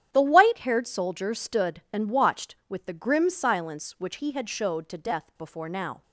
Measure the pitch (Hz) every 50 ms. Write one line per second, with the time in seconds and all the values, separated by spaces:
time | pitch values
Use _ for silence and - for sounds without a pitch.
0 | _ _ - 269 277 277 302 359 403 453 466 - - 254 226 233 247 - - -
1 | 180 185 180 - 190 208 226 - - - - 220 185 175 160 - _ _ - 208
2 | 220 202 226 277 247 175 - - - - - _ _ _ 196 185 _ - 175 160
3 | - 226 285 311 339 359 349 - - 247 214 175 165 160 151 151 - - - _
4 | - 202 - - 285 294 254 277 247 208 - - 220 190 165 160 165 _ - 165
5 | _ 226 170 156 - _ _ _ 160 - _ 160 160 160 180 196 185 151 117 -
6 | _ _